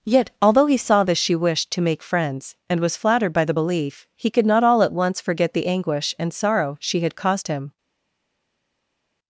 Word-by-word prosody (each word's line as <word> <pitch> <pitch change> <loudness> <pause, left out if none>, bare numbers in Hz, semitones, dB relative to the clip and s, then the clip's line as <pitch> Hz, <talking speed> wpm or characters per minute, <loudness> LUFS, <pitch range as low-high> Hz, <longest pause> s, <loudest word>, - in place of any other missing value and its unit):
Yet, 245 +2 +2
although 220 +8 +6
he 285 -2 +3
saw 210 -4 +3
this 175 -4 0
she 175 - +2
wished 170 -2 -1
to - - -2
make 165 -3 -1
friends, 145 -6 -4
and 175 -1 -1
was 170 -1 -1
flattered 220 -4 +1
by 165 0 +2
the 165 +1 -2
belief, 160 -3 -3
he 230 - -3
could 235 0 +1
not 220 +2 +4
all 235 -2 +5
at 195 - +2
once 180 +1 -2
forget 170 -2 -2
the 165 - -2
anguish 165 -5 -2
and 170 0 -4
sorrow 205 -10 -1
she 180 - -2
had 165 -1 -3
caused 190 -1 -2
him. 145 -2 -6
180 Hz, 200 wpm, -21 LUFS, 165-215 Hz, -, although